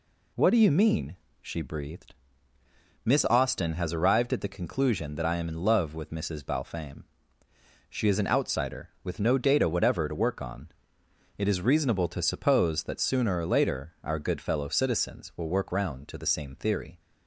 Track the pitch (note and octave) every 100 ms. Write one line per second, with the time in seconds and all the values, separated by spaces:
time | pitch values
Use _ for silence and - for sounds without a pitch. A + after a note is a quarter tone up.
0 | _ _ _ - D#3+ A#3 G#3+ D3 A3 G2+
1 | C#2 F2+ _ _ - E2+ C#2+ D#2 C#2+ E2+
2 | - - _ _ _ _ _ _ _ _
3 | A2 C#3+ - A#2+ C3 - E2 E2 E2+ E2
4 | F2+ A2 A#2+ A2 G2 - E2+ - C3+ G#2
5 | D2+ D2 D#2+ E2+ E2+ D#2+ G2 A2 D#2 D#2
6 | D#2 D#2+ - D2+ - C2+ C2 E2 D2 C#2
7 | - _ _ _ _ _ _ _ _ -
8 | G#2+ G2 G2 B2+ - - C#2 C2 - _
9 | F#2 F2 G#2+ C3 C3+ C#3+ F2 F2 A2 G2
10 | D2+ D2+ A#2+ - B1 A1+ D#2+ _ _ _
11 | _ _ _ - G2+ F#2 G2 D3+ C#3 F#2
12 | F2 - - - - C3 F2 D#2+ - -
13 | - C3 A2+ F2+ E2+ B2+ A#2+ C2+ D2 _
14 | - D#2 D2 D#2+ - D#2 C#2+ - C3 A#2
15 | - - - - D#2+ F#2+ - F#2+ F#2+ C2
16 | C#2+ D#2 D2 - C#2 C2+ A2 F2+ C2+ -
17 | _ _